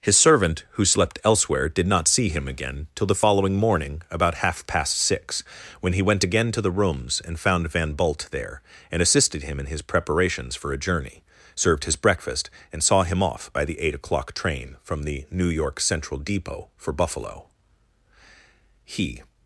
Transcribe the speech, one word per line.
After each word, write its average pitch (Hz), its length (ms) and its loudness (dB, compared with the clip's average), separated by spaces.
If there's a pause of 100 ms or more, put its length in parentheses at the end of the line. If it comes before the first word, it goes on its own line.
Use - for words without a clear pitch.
His - 160 4
servant, 101 540 6
who 101 140 0
slept - 380 2
elsewhere, 80 460 2
did 85 160 0
not 90 220 2
see 117 220 2
him 73 180 -4
again 67 480 -8
till 107 100 -2
the 95 160 2
following 98 340 4
morning 82 560 0
about 85 260 2
half - 300 -2
past - 320 -2
six, - 460 -2 (380)
when 92 100 0
he 92 80 2
went 101 240 2
again 110 300 0
to 110 100 -2
the 98 80 2
rooms 80 560 0
and 82 140 -8
found 85 320 2
Van 78 220 0
Bult 78 360 0
there 57 320 -8 (300)
and 85 100 0
assisted 85 400 2
him 73 180 -8
in 67 80 -8
his 82 140 -8
preparations 82 760 0
for - 160 -8
a 69 80 -4
journey, 78 440 -4 (320)
served 78 300 2
his - 120 0
breakfast, - 540 0 (200)
and 78 120 -6
saw 95 220 4
him 92 180 0
off - 320 -4
by 73 100 0
the 80 140 -6
eight 78 160 0
o'clock - 400 -4
train 67 480 -6
from 76 220 -6
the 71 260 -6
New 90 180 0
York 78 320 -2
Central 71 400 -2
Depot 92 560 -6
for - 160 -6
Buffalo. 55 540 -4 (1400)
He - 380 -6 (240)